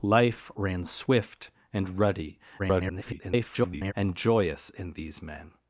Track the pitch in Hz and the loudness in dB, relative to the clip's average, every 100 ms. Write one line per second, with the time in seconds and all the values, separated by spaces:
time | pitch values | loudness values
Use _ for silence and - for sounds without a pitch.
0 | 101 113 120 117 - - 98 92 87 - | 6 6 6 2 -12 -4 -2 -2 -2 -4
1 | - 127 107 - - _ _ 104 95 92 | 2 2 2 -14 -20 _ _ -4 -2 2
2 | 104 90 78 - - - 95 95 92 90 | 2 2 -8 -12 -20 -6 2 2 2 -6
3 | - - 92 120 113 - 117 78 95 98 | -10 -10 0 0 0 -2 0 0 -4 0
4 | 98 90 113 113 90 73 - - 90 78 | -2 2 4 4 2 -2 -10 -8 -10 -8
5 | 80 - 78 73 78 _ | -10 -10 -12 -12 -16 _